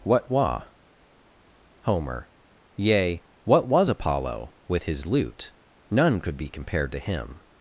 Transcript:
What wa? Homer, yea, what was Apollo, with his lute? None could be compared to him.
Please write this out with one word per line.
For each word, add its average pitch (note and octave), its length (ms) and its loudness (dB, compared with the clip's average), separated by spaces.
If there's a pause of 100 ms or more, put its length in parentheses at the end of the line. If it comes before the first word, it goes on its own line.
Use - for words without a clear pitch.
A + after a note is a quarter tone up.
What A#2+ 280 2
wa? G#2 320 0 (1160)
Homer, C#2 480 -2 (460)
yea, G2 480 2 (200)
what B2+ 240 4
was D#3+ 220 4
Apollo, C2 640 -4 (140)
with F2 160 0
his D2 240 -4
lute? - 460 -2 (360)
None B2 320 4
could D2+ 160 -6
be C#2+ 120 -8
compared C#2+ 440 -4
to C#2 60 -6
him. C#2 420 -6 (200)